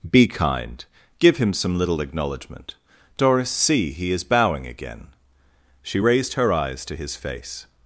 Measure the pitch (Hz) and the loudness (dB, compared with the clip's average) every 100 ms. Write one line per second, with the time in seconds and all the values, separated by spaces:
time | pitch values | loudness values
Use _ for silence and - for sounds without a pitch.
0 | - 127 113 - 80 64 58 60 - _ | 6 6 6 4 -2 -2 -6 -14 -20 _
1 | _ _ 170 147 110 92 95 90 87 82 | _ _ 4 4 0 0 -2 0 0 0
2 | 71 78 71 67 - - - - _ _ | -4 -4 -4 -6 -12 -18 -18 -20 _ _
3 | _ - 135 131 123 - - 143 80 76 | _ 0 2 2 0 -2 2 2 0 -4
4 | 90 90 - 120 110 73 64 60 64 57 | -2 -2 0 2 2 0 -8 -12 -12 -12
5 | - _ _ _ _ _ _ _ - 98 | -18 _ _ _ _ _ _ _ -6 0
6 | 113 123 127 - 120 82 69 65 - 78 | 2 2 0 -2 0 2 -2 -6 -10 -8
7 | 71 - 73 65 - - - _ | -8 -8 -10 -10 -12 -16 -18 _